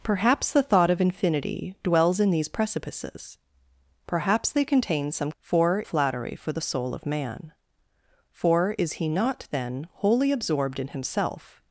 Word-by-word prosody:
Perhaps 225 +6 +2
the 285 - +5
thought 185 -9 +5
of 180 - +2
Infinity 180 -1 -1
dwells 175 +1 +4
in 205 -2 +4
these 155 -3 +1
precipices, 220 -1 -5 0.7
perhaps 190 +6 +1
they 290 -1 +2
contain 170 - +1
some 145 -1 -3
for 175 +4 +2
flattery 140 - -2
for 155 - -6
the 165 - -5
soul 125 -4 -3
of - - -10
man; 150 +2 -5 0.8
for 175 +4 +2
is 175 -7 -2
he 160 - -3
not, 225 +11 -1
then, 130 +2 -4
wholly 245 +7 +3
absorbed 145 - -1
in 135 0 -4
himself? 135 -2 -5
170 Hz, 150 wpm, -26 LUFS, 150-210 Hz, 0.8 s, the